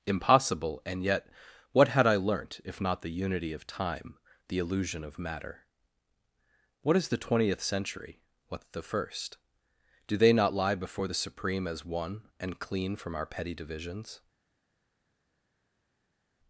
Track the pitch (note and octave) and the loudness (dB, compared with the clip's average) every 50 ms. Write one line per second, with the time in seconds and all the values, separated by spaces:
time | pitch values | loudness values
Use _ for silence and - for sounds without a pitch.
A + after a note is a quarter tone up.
0 | _ - G2 F2+ - - B2+ C3 - - F#2+ D2+ D#2+ D#2+ D2 - _ F2+ F#2 F#2 | _ -2 -2 0 6 6 6 6 6 2 -2 -2 -2 -4 -4 -6 _ -8 -6 -2
1 | F2+ F#2+ G2 - - - - - - - - - _ _ _ B2 C#3 B2 A#2 C3+ | 0 2 0 0 0 -8 -20 -20 -20 -20 -20 -20 _ _ _ 6 6 8 6 4
2 | B2 A2+ G#2+ G2 F#2 G2+ G2+ D#2 - - - - _ F#2+ - - G2 F#2 F2+ - | 6 6 4 4 2 2 0 0 -4 -10 -14 -12 _ -12 -6 -2 0 -2 -2 -2
3 | - E2+ E2 F2+ F#2+ G2 F#2 F2 E2+ D#2+ D#2 D2 - - - - F#2+ F2 D#2 - | -4 -6 -4 -2 -2 -2 -2 -2 -2 -4 -6 -8 -10 -12 -6 -4 -2 -2 -2 -6
4 | - - - _ _ _ - _ _ - F#2 F2+ F2 E2+ F#2+ G2 F#2+ E2+ - E2 | -8 -14 -18 _ _ _ -20 _ _ -4 -2 -2 0 0 0 -2 -2 -2 -4 -6
5 | D2+ D2+ - - F2 E2 D#2+ D2+ - - - - _ _ _ _ _ _ _ _ | -8 -8 -8 -8 -6 -6 -6 -6 -8 -12 -14 -16 _ _ _ _ _ _ _ _
6 | _ _ _ _ _ _ _ _ _ _ _ _ _ _ _ _ _ C#3 E3 F#3 | _ _ _ _ _ _ _ _ _ _ _ _ _ _ _ _ _ 2 2 2
7 | - - A#2+ - - - A#2+ A2+ A2+ G2+ F#2 - - - G2+ G2 G2 - - - | 2 0 -4 -4 0 0 2 4 4 2 2 0 -2 -2 -2 -2 -4 -4 -8 -10
8 | - - - _ _ _ _ _ _ _ F#2 - - _ - G2 - - - G#2 | -14 -14 -16 _ _ _ _ _ _ _ -10 -10 -10 _ -10 -10 -8 -4 -4 -4
9 | - - - - - - - _ _ _ _ _ _ _ _ _ _ _ _ _ | -4 -4 -8 -10 -10 -10 -14 _ _ _ _ _ _ _ _ _ _ _ _ _
10 | _ - G#2 F#2+ A2+ A#2 A#2 A2+ G#2 G2 G2 G2 F#2+ G2 G#2 F#2 F#2 - - - | _ -4 4 8 8 8 8 8 6 4 4 2 2 2 0 -2 -4 -8 -4 -4
11 | G2 F#2 F2+ - - F#2+ - - - F#2+ F#2+ F#2+ F#2 F2 E2 D#2+ - E2+ E2 E2+ | -4 -2 -2 -4 -4 -4 -8 -6 -4 -2 -2 -2 -2 -4 -6 -6 -6 -4 -4 -4
12 | E2 E2+ G2+ A2+ - _ _ _ F#2 F#2 F2 _ - - G2 F#2+ F#2 F#2+ G2+ - | -4 -4 -8 -10 -14 _ _ _ -8 -8 -8 _ -8 -6 -4 -2 -2 -2 -4 -6
13 | - F2 E2 D2+ D2+ - - - E2+ F2 E2 - D#2+ D#2 D#2+ D#2 E2 E2+ F2+ G#2 | -8 -8 -6 -6 -6 -8 -8 -8 -6 -6 -8 -8 -8 -10 -10 -10 -8 -10 -10 -10
14 | A2 - - - _ _ _ _ _ _ _ _ _ _ _ _ _ _ _ _ | -12 -14 -16 -18 _ _ _ _ _ _ _ _ _ _ _ _ _ _ _ _
15 | _ _ _ _ _ _ _ _ _ _ _ _ _ _ _ _ _ _ _ _ | _ _ _ _ _ _ _ _ _ _ _ _ _ _ _ _ _ _ _ _
16 | _ _ _ _ _ _ _ _ _ | _ _ _ _ _ _ _ _ _